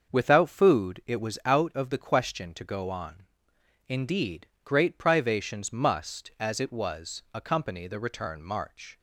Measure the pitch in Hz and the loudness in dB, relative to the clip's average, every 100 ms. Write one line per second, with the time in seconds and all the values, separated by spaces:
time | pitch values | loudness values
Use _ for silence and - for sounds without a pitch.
0 | _ 127 120 151 165 - 196 131 92 92 | _ 0 6 6 6 6 6 6 2 -8
1 | - 117 110 104 127 139 165 139 131 139 | -6 -4 -4 -4 2 2 2 -4 -4 -6
2 | - 139 - - 87 80 92 98 92 90 | 2 2 2 -8 -10 -12 -8 -6 -4 -6
3 | 82 85 - _ _ _ _ _ - 131 | -8 -14 -20 _ _ _ _ _ -6 -6
4 | 127 190 113 82 - _ - 139 170 - | -2 -2 -2 -6 -16 _ 0 2 2 2
5 | 165 165 120 107 - 107 98 110 139 80 | 2 4 2 0 -2 -8 -8 0 0 0
6 | - - - _ 110 110 135 117 95 80 | -6 -14 -16 _ -4 -4 -4 -4 -4 -6
7 | 82 - _ 113 - 165 147 90 90 104 | -12 -14 _ -14 -4 -4 -2 -8 -8 -6
8 | 117 - 101 78 85 104 - - - - | -8 -6 -8 -8 -6 -6 -6 -12 -20 -18